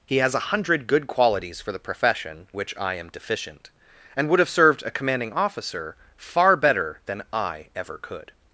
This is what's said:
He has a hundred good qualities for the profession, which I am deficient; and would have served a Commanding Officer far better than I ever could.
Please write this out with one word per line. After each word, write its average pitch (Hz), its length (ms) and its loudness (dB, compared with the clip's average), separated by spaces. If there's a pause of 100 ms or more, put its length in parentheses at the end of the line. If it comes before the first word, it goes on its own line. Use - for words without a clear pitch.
He 135 120 0
has 131 180 2
a 123 40 0
hundred 170 480 -2
good 139 200 2
qualities 95 540 0
for - 100 -8
the 95 80 -8
profession, 92 760 -2
which 98 220 -6
I 95 180 -4
am 85 160 -10
deficient; - 600 -8 (460)
and 147 120 0
would 180 120 4
have 175 80 4
served 156 340 4
a - 80 -6
Commanding 127 420 -4
Officer 107 640 -6 (200)
far 185 400 4
better 101 500 2
than 101 260 -6
I 87 420 -4
ever 90 240 -8
could. - 340 -12 (220)